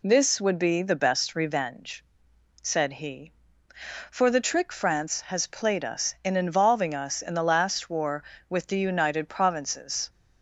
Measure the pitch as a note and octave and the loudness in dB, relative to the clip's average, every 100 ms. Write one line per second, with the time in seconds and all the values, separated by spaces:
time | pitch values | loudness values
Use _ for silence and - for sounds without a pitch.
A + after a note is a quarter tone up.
0 | G3 B3+ C4+ - G3 F3 F3 E3+ F#3+ D#3 | 6 4 4 0 0 2 2 0 0 2
1 | C3 B2+ - E3 D#3+ D3 B2+ - - - | 2 2 -2 -4 -2 -2 -4 -8 -16 -16
2 | _ _ _ _ _ _ - E3 C#3+ C#3 | _ _ _ _ _ _ -4 0 0 -4
3 | D3+ C3 D#3 _ _ _ _ - - - | -12 -12 -18 _ _ _ _ -18 -16 -14
4 | - - B3 B3 - E4+ F4+ - F#3 D3+ | -16 2 4 4 2 0 -2 -2 0 0
5 | D#3+ - - F#3 - - A3 G3 B2+ A2+ | -2 -6 -4 -4 -4 -2 0 0 -2 -4
6 | - - F#3+ F#3 F3+ F3 G#3 A#3 E3+ C#3+ | -6 -4 -2 0 2 4 4 4 0 -2
7 | C#3 - - E3+ E3 E3 F#3+ - - E3 | -6 -8 -4 -2 2 4 2 -2 -4 -4
8 | D3+ D3 - - _ F3+ - G3 F#3+ F3+ | -2 -4 -10 -20 _ -4 -2 -2 0 2
9 | D3+ D#3 D#3 - F#3+ D#3+ C#3+ - - - | 2 0 -6 0 2 2 -6 -10 -8 -8
10 | - _ _ _ | -8 _ _ _